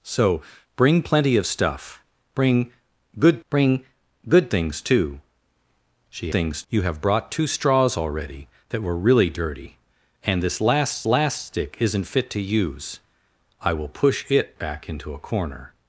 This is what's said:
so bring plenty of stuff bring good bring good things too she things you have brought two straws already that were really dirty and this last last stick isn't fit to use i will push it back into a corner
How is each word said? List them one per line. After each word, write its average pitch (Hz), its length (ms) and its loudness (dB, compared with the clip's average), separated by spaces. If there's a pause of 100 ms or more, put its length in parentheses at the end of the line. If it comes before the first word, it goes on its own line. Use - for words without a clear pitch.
so 95 380 0 (340)
bring 151 280 4
plenty 139 340 2
of 95 80 2
stuff - 560 -4 (320)
bring 123 380 2 (480)
good 147 300 4
bring 139 360 2 (440)
good 160 220 4
things 82 300 -2
too 78 400 0 (880)
she - 260 -6
things 82 360 -2
you 107 140 0
have 80 180 -4
brought 101 320 0
two 160 140 -2
straws 131 500 0
already 73 520 -6 (200)
that 110 140 -6
were 87 140 -2
really 101 340 4
dirty 76 480 -8 (440)
and 92 200 0
this 87 180 -2
last 131 440 0
last 135 400 0
stick - 340 -8
isn't 98 260 0
fit - 260 -4
to 104 100 -4
use 95 600 -4 (600)
i 87 120 -2
will 76 160 -4
push - 420 0
it 135 280 0
back 76 300 -8
into 76 240 -8
a 71 60 -10
corner 73 560 -6 (140)